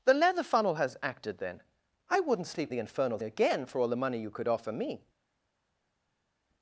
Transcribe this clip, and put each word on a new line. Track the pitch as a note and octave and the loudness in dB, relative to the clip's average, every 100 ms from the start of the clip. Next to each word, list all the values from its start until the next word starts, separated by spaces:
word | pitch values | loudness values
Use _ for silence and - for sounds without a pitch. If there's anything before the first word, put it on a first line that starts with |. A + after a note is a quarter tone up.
"The | - | 4
leather | C#4 F4 F#4 | 6 4 2
funnel | - A#3 G#3 | 2 2 2
has | D#3 C3+ - | 2 0 0
acted, | C#3 A#2+ G#2+ F#2+ | -6 -4 -8 -6
then?" | F#2 F2+ _ _ _ _ _ | -6 -8 _ _ _ _ _
"I | F#4+ | 0
wouldn't | D#4+ G#3 E3 | 2 -2 -2
sleep | - D3+ | -6 -4
the | B2 | -4
infernal | A2 - C3 G#2+ | -4 -2 -2 -2
again | A2 - C4+ F3+ B2+ | -6 0 2 2 -4
for | C3+ | -2
all | A#2+ | 0
the | A#2+ | 0
money | C3 A#2 | -2 -4
you | G#2+ | -6
could | F#2+ A2+ | -4 -2
offer | A2+ A2 | -2 -2
me." | A#2 B3 C3+ _ _ _ _ _ _ _ _ _ _ _ _ _ _ _ _ | -6 -6 -8 _ _ _ _ _ _ _ _ _ _ _ _ _ _ _ _